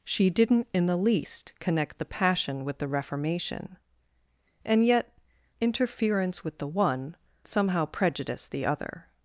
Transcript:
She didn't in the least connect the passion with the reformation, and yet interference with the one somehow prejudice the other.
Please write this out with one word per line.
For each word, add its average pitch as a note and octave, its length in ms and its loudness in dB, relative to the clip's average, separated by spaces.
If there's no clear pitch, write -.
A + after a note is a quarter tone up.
She - 260 2
didn't A3+ 440 4
in F3 140 2
the F3+ 100 2
least G3+ 640 -2
connect D#3+ 400 -2
the D#3 60 -4
passion C#3+ 600 -2
with C#3+ 140 -4
the D3 80 -2
reformation, C#3+ 880 -4
and A3 200 4
yet A#3+ 280 2
interference G#3+ 840 0
with - 160 -8
the D3+ 80 -6
one D3 500 0
somehow F#3 380 0
prejudice C#3+ 640 -2
the C#3 180 -4
other. - 420 -4